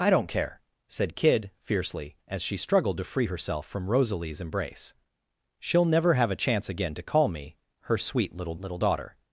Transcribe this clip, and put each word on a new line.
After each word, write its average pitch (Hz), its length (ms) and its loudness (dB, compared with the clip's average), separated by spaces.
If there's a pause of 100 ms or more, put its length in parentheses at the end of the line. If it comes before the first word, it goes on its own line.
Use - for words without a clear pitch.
"I 185 80 4
don't 143 160 6
care!" - 360 -4 (260)
said - 280 0
Kid, 117 360 2 (100)
fiercely, 85 540 -2 (120)
as 95 140 -4
she - 160 -4
struggled 117 400 2
to 92 60 -4
free 123 240 -2
herself 82 400 -4
from 92 200 -6
Rosalie's 92 540 0
embrace. 85 540 -6 (640)
"She'll 175 260 2
never 160 300 4
have 120 160 2
a 95 40 0
chance 107 340 0
again 87 260 -2
to - 80 -8
call 151 240 2
me 73 280 -6 (260)
her 110 180 0
sweet - 360 -2
little 85 240 -4
little 90 180 -6
daughter." 90 400 0 (160)